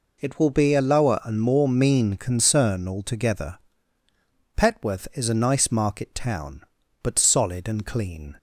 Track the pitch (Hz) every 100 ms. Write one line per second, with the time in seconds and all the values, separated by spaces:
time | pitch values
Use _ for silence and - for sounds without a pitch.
0 | _ _ 139 - 156 143 143 143 135 147
1 | 147 107 113 110 117 139 143 127 139 135
2 | 107 98 - 123 - 151 117 92 90 95
3 | 101 110 113 104 78 - _ _ _ _
4 | _ _ _ _ _ - 220 233 110 95
5 | - - 117 113 120 135 - 113 107 -
6 | - - 123 95 71 69 - _ _ _
7 | 123 - - 143 101 90 110 107 - 117
8 | 98 80 73 -